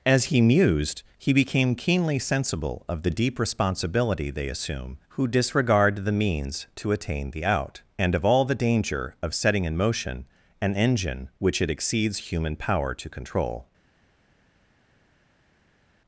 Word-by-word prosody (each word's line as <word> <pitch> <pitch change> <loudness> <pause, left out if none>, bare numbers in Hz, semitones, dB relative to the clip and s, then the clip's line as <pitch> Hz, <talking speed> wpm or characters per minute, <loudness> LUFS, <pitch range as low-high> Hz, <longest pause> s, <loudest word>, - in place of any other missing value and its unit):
As 130 -1 +6
he 130 -2 +4
mused 85 - +4
he 140 - +1
became 130 -2 +3
keenly 160 +3 +1
sensible 135 +1 -2
of 85 -2 -5
the 90 - +1
deep 120 +9 -1
responsibility 95 - -1
they 70 0 -5
assume 65 0 -6
who 135 -1 -1
disregard 115 -5 +3
the 105 - 0
means 90 -10 -2
to 105 - -3
attain 75 -10 -3
the - - -8
out, - - -1 0.2
and 90 -2 +2
of 90 - -2
all 130 +2 +6
the 135 +1 -1
danger 115 -4 -1
of - - -4
setting 105 -4 +2
in 80 0 -3
motion 90 - -1 0.3
an 100 0 -1
engine 95 - 0
which - - +1
it - - +1
exceeds 110 -3 0
human 80 -4 -4
power 70 -4 -2
to - - -11
control. - - -5
105 Hz, 145 wpm, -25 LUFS, 80-125 Hz, 0.3 s, As